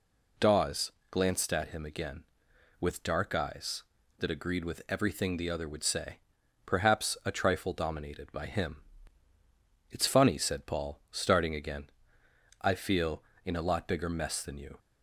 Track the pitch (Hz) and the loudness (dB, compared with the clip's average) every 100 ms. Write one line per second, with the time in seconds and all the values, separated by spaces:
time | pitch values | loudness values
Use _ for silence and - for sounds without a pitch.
0 | _ _ _ _ 110 101 73 69 - _ | _ _ _ _ 6 6 4 -2 -6 _
1 | _ 92 92 90 - 82 76 80 76 - | _ 2 2 2 0 -2 -4 -8 -8 -6
2 | 76 80 - _ _ _ _ _ 87 - | -8 -8 -18 _ _ _ _ _ -4 -2
3 | - 82 101 82 71 76 - - - _ | 0 0 2 0 -2 -4 -8 -8 -10 _
4 | _ _ 87 80 87 90 82 82 - 98 | _ _ -4 -2 0 -2 -2 -8 -6 0
5 | 104 - 95 87 85 85 80 76 - - | 0 0 -2 0 -2 -2 -6 -4 -2 -2
6 | - - _ _ _ _ - 95 110 110 | -6 -12 _ _ _ _ -2 4 6 6
7 | - - 98 - 95 90 95 85 80 78 | 2 -2 -4 2 2 2 -2 -2 -4 -4
8 | 73 71 73 - 76 - 85 78 - - | -8 -12 -10 -10 -4 -4 -4 -6 -18 -20
9 | - _ _ _ _ _ _ _ _ - | -20 _ _ _ _ _ _ _ _ -4
10 | - 131 135 73 - 71 - 78 71 - | 4 6 6 4 -2 -4 -4 -4 -4 -8
11 | _ - - 90 82 76 73 73 71 _ | _ -4 4 4 4 -4 -6 -8 -10 _
12 | - _ _ _ _ - 98 92 - 92 | -20 _ _ _ _ -2 -2 0 2 2
13 | 82 78 _ _ - 85 87 85 - 87 | 2 -2 _ _ -4 -2 0 0 0 -2
14 | 87 82 76 - - 71 69 71 _ _ | -2 -4 -4 -6 -8 -12 -14 -16 _ _